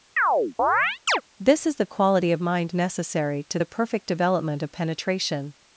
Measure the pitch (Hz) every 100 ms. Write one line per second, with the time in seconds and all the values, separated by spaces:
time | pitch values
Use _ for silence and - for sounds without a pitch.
0 | _ - - 571 330 247 - 453 587 855
1 | - - _ _ 202 311 330 285 202 -
2 | 196 190 170 165 175 175 170 175 180 -
3 | 170 165 147 143 147 170 165 - 226 214
4 | - 170 180 185 156 147 151 - 160 160
5 | - 185 - 147 139 - _